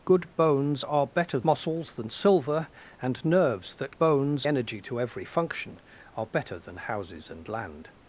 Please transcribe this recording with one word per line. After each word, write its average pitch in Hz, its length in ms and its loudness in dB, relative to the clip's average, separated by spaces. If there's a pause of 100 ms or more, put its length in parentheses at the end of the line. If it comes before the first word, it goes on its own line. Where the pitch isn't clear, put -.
Good 180 320 4
bones 143 480 4
are 147 240 2
better 170 400 -2
muscles 160 480 0
than 113 160 -8
silver, 156 580 2 (340)
and 127 220 -4
nerves 156 520 2
that - 220 -10
bones 143 480 2
energy 127 360 0
to 120 180 -6
every 120 240 -4
function - 580 -4 (340)
are 113 120 -4
better 110 320 -6
than 87 160 -16
houses 90 540 -8
and 82 180 -14
land. 87 440 -10 (180)